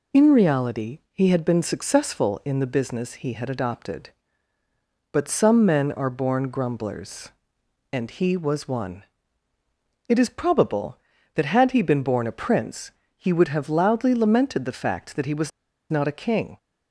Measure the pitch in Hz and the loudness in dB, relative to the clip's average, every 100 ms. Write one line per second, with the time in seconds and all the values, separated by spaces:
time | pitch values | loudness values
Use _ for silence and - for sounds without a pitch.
0 | _ 277 302 269 180 131 123 113 107 147 | _ 6 6 6 6 2 -2 -4 -8 -12
1 | _ - 190 180 160 170 156 151 - 285 | _ 0 2 4 4 2 0 -6 2 0
2 | 294 - 110 101 147 135 131 143 123 117 | 0 -2 -2 -2 -4 -2 0 -2 -2 -6
3 | 120 - 135 107 123 131 127 113 - 82 | -8 -8 -8 -6 -8 -4 -6 -6 -10 -12
4 | - _ _ _ _ _ _ _ _ _ | -14 _ _ _ _ _ _ _ _ _
5 | _ 147 143 - 214 233 202 151 143 - | _ -4 -2 0 4 4 4 2 0 -4
6 | 135 123 131 131 135 127 123 117 107 - | -6 -4 -2 -2 -4 -4 -6 -6 -8 -8
7 | 95 - - _ _ _ _ _ _ 131 | -14 -18 -20 _ _ _ _ _ _ -8
8 | 117 - 185 185 151 147 - 127 92 95 | -8 -4 -2 0 -2 -4 -4 -6 -6 -10
9 | _ _ _ _ _ _ _ _ _ _ | _ _ _ _ _ _ _ _ _ _
10 | - 240 247 - 349 285 147 104 101 - | -2 0 0 0 0 2 2 -2 -8 -14
11 | _ _ _ - 143 214 254 254 160 143 | _ _ _ -4 0 2 4 2 2 0
12 | 135 123 117 - - 190 110 - - _ | 2 0 -2 -6 0 0 0 -12 -18 _
13 | _ _ 190 170 160 151 143 156 190 226 | _ _ -2 2 2 0 -2 0 2 2
14 | 254 247 214 233 269 - 131 - 120 90 | 2 2 4 4 2 -2 -6 -4 -4 -4
15 | - - 127 151 156 _ _ _ _ 151 | -6 -6 -4 -4 -6 _ _ _ _ -2
16 | 147 147 - 214 98 - _ _ _ | -2 -4 -2 -2 -4 -12 _ _ _